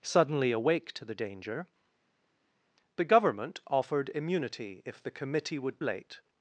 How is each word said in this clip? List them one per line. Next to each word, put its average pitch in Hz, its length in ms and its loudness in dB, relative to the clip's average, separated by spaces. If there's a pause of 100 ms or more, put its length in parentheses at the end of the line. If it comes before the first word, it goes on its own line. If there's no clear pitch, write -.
Suddenly 143 500 4
awake 127 420 0
to - 120 -14
the 110 80 -10
danger, 107 540 -8 (1300)
the 175 80 0
Government 156 640 4
offered 139 460 0
immunity 131 720 -4
if - 180 -14
the 127 80 -6
Committee 147 480 -4
would 131 220 -6
late. - 420 -6 (180)